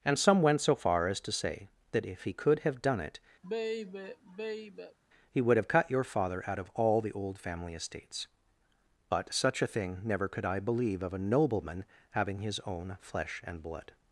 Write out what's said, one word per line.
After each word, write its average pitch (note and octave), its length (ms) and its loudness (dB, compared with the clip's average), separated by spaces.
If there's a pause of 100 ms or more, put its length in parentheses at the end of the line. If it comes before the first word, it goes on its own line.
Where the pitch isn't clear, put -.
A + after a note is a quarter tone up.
And C#3+ 140 4
some G3 240 8
went D3 200 6
so D3 140 6
far F2 320 4
as G2 140 -2
to - 100 -6
say - 360 -4 (240)
that A2 140 0
if F#2+ 180 -10
he G2 100 -4
could - 260 2
have C3+ 220 -2
done C3+ 180 0
it, D#2 200 -8 (2000)
he C#3+ 100 2
would A#2+ 160 6
have G#2+ 120 2
cut - 220 4
your C3 140 0
father F#2 420 -2
out F#2+ 120 -4
of F#2 160 -10
all A2 260 4
the A2 120 -4
old G2 260 -6
family E2+ 360 -8
estates. - 540 -10 (840)
But - 240 0
such - 300 2
a B2 40 2
thing F#2 380 -4
never G2 240 0
could G#2+ 160 -6
I F#2+ 140 0
believe G#2+ 440 0
of F2+ 100 -4
a F#2+ 60 -4
nobleman G2 680 0 (260)
having G2+ 300 -2
his G#2 240 -6
own F#2 360 -8
flesh - 440 -6
and E2+ 180 -10
blood. D#2+ 300 -10 (200)